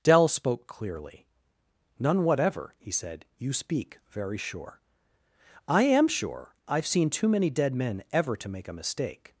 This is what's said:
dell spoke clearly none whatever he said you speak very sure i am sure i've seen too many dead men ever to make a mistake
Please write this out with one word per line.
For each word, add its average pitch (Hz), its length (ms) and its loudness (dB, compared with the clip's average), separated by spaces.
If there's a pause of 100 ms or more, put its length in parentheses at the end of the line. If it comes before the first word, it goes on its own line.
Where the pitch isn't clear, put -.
dell 165 240 8
spoke 123 380 -2
clearly 80 600 -10 (720)
none 165 240 2
whatever 160 560 0
he - 100 -14
said 82 360 -8 (120)
you 131 160 -6
speak - 460 -6 (100)
very 104 280 -6
sure - 440 -12 (880)
i 175 160 4
am 285 240 6
sure 64 480 -6 (120)
i've 151 200 -2
seen 160 240 2
too - 180 0
many 196 220 2
dead 135 240 0
men 120 360 -2
ever 147 240 0
to - 140 -10
make 95 180 -10
a 87 60 -10
mistake 85 560 -8 (120)